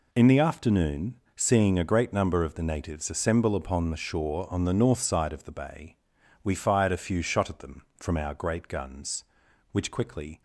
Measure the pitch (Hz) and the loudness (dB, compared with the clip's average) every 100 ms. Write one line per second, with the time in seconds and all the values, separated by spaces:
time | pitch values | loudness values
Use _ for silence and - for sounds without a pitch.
0 | _ - 120 135 160 - 123 98 78 71 | _ 6 6 8 4 2 2 4 2 0
1 | 101 - _ - - 117 104 92 82 110 | -6 -8 _ -6 2 4 6 2 2 2
2 | 123 101 92 87 80 - 82 78 76 76 | 2 0 2 2 0 -2 -4 -4 -8 -10
3 | - - - 113 113 98 - 90 82 80 | -8 -2 2 2 2 0 -2 -2 -2 -4
4 | - 90 78 78 95 90 90 95 123 120 | -6 -4 -4 -4 -4 -2 0 4 4 2
5 | - 87 78 73 - 76 71 73 78 _ | 0 -2 -2 -6 -14 -12 -14 -14 -20 _
6 | _ _ _ _ 98 95 110 98 95 90 | _ _ _ _ -4 0 2 2 2 0
7 | - 90 82 - 98 - 67 65 _ _ | -2 -4 -2 -2 -2 -8 -16 -18 _ _
8 | - 82 76 73 85 82 - 80 67 67 | -4 -2 -4 -6 -6 -6 -8 -10 -10 -12
9 | - - _ _ _ _ _ 104 - - | -10 -10 _ _ _ _ _ -6 -4 -6
10 | 117 - 76 85 | -6 -8 -12 -12